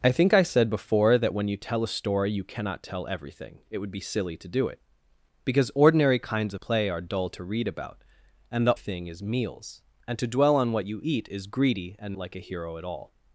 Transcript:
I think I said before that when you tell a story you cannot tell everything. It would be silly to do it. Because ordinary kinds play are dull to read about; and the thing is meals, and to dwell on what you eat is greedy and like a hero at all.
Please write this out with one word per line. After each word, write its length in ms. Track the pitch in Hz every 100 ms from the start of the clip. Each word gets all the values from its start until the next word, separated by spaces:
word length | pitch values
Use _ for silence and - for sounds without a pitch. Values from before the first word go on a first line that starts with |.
I 80 | 127
think 220 | 127 185
I 80 | 202
said 280 | 175 123 113
before 500 | 104 - 107 107 120
that 140 | 113
when 140 | 101 104
you 100 | 101
tell 260 | - 117
a 40 | 110
story 440 | - 104 98 98
you 120 | 104
cannot 380 | 95 - 104 87
tell 260 | - 95 82
everything. 520 | 95 71 - 55 - _
It 80 | 107
would 140 | 101
be 80 | 98
silly 360 | - 110 90 80
to 100 | 87
do 200 | 120 107
it. 120 | - _ _ _ _ _ _
Because 240 | - 131 123
ordinary 420 | 139 151 160 143 123
kinds 380 | - 110 107 95
play 280 | - 113 104
are 140 | 85
dull 260 | 85 95 90
to 140 | -
read 240 | 90 110 104
about; 340 | 78 67 - _ _ _ _ _
and 160 | 120 117
the 100 |
thing 340 | 117 - 90 87
is 140 | 85
meals, 600 | 101 123 107 - - - _ _ -
and 100 | 120
to 80 | 120
dwell 280 | 123 143
on 160 | 143 120
what 140 | 110
you 160 | 98 107
eat 240 | 160 135 -
is 180 | 98 98
greedy 500 | 131 135 107 90 98
and 160 | 104 95
like 180 | 90
a 120 | 92 -
hero 320 | 90 85 82
at 60 |
all. 280 | 87 78 - _ _